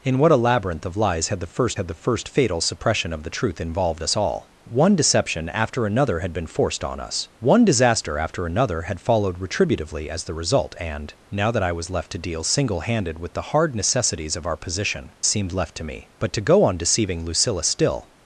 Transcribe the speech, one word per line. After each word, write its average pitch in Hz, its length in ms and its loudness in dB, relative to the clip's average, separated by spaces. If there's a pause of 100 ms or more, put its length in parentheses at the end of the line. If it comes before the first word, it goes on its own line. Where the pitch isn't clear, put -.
In 131 140 2
what 156 140 6
a 143 60 8
labyrinth 113 500 0
of 87 100 -4
lies 95 300 0
had 90 140 -4
the 92 120 -8
first 120 260 0
had 92 140 -4
the 90 120 -10
first 117 260 0
fatal 98 320 0
suppression 90 540 -2
of 80 80 -6
the 78 80 -8
truth - 320 -4
involved 82 420 -2
us 78 160 -2
all! 76 360 -2 (100)
One 151 320 4
deception 104 540 2
after 113 400 -2
another 107 320 2
had 90 120 -4
been 82 140 -4
forced - 380 -2
on 67 160 -6
us; - 300 -8 (100)
one 185 240 6
disaster 120 520 4
after 82 300 -4
another 85 360 0
had 87 180 -6
followed 101 400 2
retributively 80 680 0
as 80 180 -8
the 82 100 -6
result 82 420 0
and, 76 340 -8 (200)
now 101 180 0
that 113 140 0
I 87 80 0
was 85 180 -6
left 90 220 -4
to 90 80 -6
deal 80 240 -6
single 107 380 0
handed 85 360 -2
with 85 160 -10
the - 160 -6
hard 151 240 2
necessities 92 600 -2
of 80 100 -8
our 80 100 0
position, 82 560 -6 (120)
seemed 98 280 0
left 90 260 -2
to 82 60 -8
me 65 260 -10 (100)
but 110 140 -2
to 101 140 -2
go 196 140 8
on 98 160 2
deceiving 90 460 0
Lucilla 85 400 -2
still! 80 480 -2 (140)